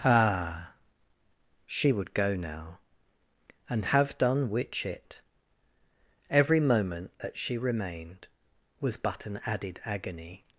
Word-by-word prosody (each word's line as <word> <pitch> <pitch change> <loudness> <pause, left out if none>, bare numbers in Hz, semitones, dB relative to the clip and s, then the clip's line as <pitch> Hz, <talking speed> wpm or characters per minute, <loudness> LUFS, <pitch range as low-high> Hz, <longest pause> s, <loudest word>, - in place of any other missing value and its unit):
Ah! 90 -9 +4 0.9
she 145 - +3
would 100 -7 -3
go 100 -1 +2
now 80 -1 -8 0.9
and 110 -5 -1
have 140 +4 +4
done 130 +1 +3
which 115 +4 -2
it. - - -9 1.1
Every 145 +3 +6
moment 100 - +2
that - - -8
she 120 - -2
remained 95 -8 -4 0.5
was - - -1
but - - -4
an 105 -1 -6
added 100 -4 -4
agony. 90 -4 -7
100 Hz, 115 wpm, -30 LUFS, 90-125 Hz, 1.1 s, Every